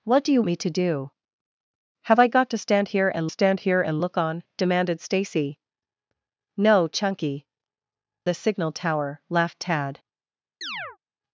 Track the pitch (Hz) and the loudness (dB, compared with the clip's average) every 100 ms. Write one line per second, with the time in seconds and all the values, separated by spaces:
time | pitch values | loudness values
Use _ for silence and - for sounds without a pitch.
0 | - 269 294 269 202 175 185 160 180 147 | 2 2 4 2 2 -2 -2 0 0 -2
1 | 135 _ _ _ _ _ _ _ _ _ | -6 _ _ _ _ _ _ _ _ _
2 | - 226 247 254 254 220 - 202 202 196 | 2 4 6 4 0 -4 0 0 2 0
3 | 190 165 160 - 196 190 190 185 165 156 | 0 0 -6 0 0 2 0 0 0 -2
4 | 175 - 160 165 - - 180 180 180 170 | -2 -2 -4 -6 -12 -4 0 2 0 -4
5 | - 190 196 160 143 147 _ _ _ _ | -2 -4 -2 -2 -2 -8 _ _ _ _
6 | _ _ _ _ _ - 208 208 165 - | _ _ _ _ _ 0 4 4 2 -2
7 | 202 190 151 143 _ _ _ _ _ _ | -4 -4 -6 -6 _ _ _ _ _ _
8 | _ _ - 170 214 202 160 - 175 156 | _ _ -6 -2 -4 -2 -4 -4 -4 -2
9 | 143 147 _ 175 170 - - 156 139 139 | -4 -8 _ -2 -2 -6 -4 -4 -4 -8
10 | _ _ _ _ _ _ 1077 1047 605 403 | _ _ _ _ _ _ -12 -12 -12 -16
11 | _ _ _ | _ _ _